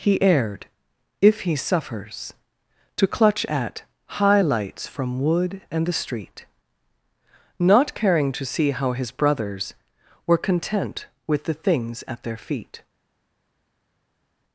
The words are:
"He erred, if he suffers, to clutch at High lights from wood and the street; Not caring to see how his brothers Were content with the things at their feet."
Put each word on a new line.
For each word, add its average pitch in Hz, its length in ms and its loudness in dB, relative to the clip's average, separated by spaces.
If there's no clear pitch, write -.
"He 202 180 4
erred, 123 460 2
if 214 220 6
he 160 160 -2
suffers, 110 720 -6
to 196 100 4
clutch - 420 2
at 135 360 -4
High 202 340 4
lights 120 480 0
from 127 340 -6
wood 175 420 0
and 160 140 -2
the 170 60 -2
street; - 540 -8
Not 202 380 4
caring 165 380 2
to 135 120 -8
see 143 280 0
how 127 200 -2
his 123 180 -4
brothers 117 640 -2
Were 170 100 4
content 175 720 -4
with 151 180 -2
the 156 100 -2
things 120 520 -2
at - 180 -10
their 113 120 -4
feet." - 460 -8